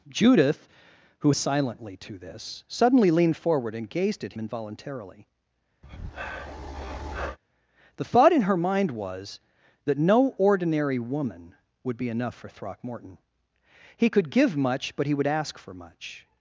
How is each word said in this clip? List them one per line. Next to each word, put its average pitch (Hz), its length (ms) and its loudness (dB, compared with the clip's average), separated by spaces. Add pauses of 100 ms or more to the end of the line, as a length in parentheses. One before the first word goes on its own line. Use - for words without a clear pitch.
Judith, 160 600 4 (520)
who 147 140 4
silently 123 640 -2
to 98 220 -16
this, - 500 -16
suddenly 240 420 4
leaned 165 260 4
forward 127 380 -2
and 113 160 -8
gazed 190 320 -4
at 104 160 -10
involuntarily. 110 880 -10 (2750)
The 147 80 -6
thought 269 280 6
in 302 100 4
her 190 140 2
mind 185 360 0
was, 98 480 -10 (440)
that 139 140 0
no 220 400 4
ordinary 165 640 2
woman 113 560 -8 (260)
would 123 140 -4
be 123 120 -6
enough 117 280 -4
for - 120 -18
Throckmorton. 98 720 -14 (760)
He 233 120 2
could 190 220 2
give 233 260 2
much, 135 380 -2
but 143 140 -2
he 147 60 2
would 139 120 0
ask 151 320 -2
for - 160 -18
much. - 540 -18 (120)